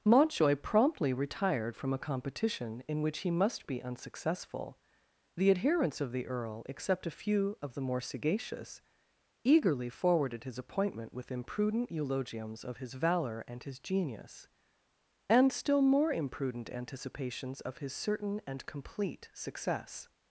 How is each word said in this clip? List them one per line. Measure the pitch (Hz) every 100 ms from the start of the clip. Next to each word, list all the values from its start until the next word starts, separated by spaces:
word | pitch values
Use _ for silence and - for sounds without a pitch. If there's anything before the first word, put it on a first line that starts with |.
Montjoy | 208 247 311 - 147
promptly | 143 - 214 277 - 139
retired | 127 143 - 196 131 113
from | - 135
a | 135
competition | - 131 135 - 220 - 117 113 -
in | 151
which | 156 151
he | 180
must | 170 208 - -
be | 123
unsuccessful; | 127 123 - - 156 180 - - - - _ _ _ _ _
the | - 190
adherents | 180 233 349 180 -
of | 135
the | 127
earl, | - 127 113 110
except | - 135 - 185
a | 170
few | - - 208 196 -
of | 143
the | 139
more | 131 127
sagacious, | - 123 151 220 - - - - _ _ _ _ _ _
eagerly | 247 311 220 131 123
forwarded | - 180 170 135 117
his | 131 113
appointment | - - 202 - 113
with | 123 -
imprudent | 123 123 - 208 220 240
eulogiums | 165 139 135 127 113 110 110
of | - 123
his | 127
valor | 127 165 180 127 113
and | 113 123
his | 139 135
genius | - 190 165 110 - - - _ _ _ _ _ _ _ -
and | 233 269
still | - - 285
more | 269 269 320
imprudent | 214 139 - 131 120 113
anticipations | 120 123 135 127 - 131 - 131 135
of | 131 -
his | 139
certain | - - 208 202 202 -
and | 135
complete | - 147 - - 196 - -
success. | - - - - 131 - - - _ _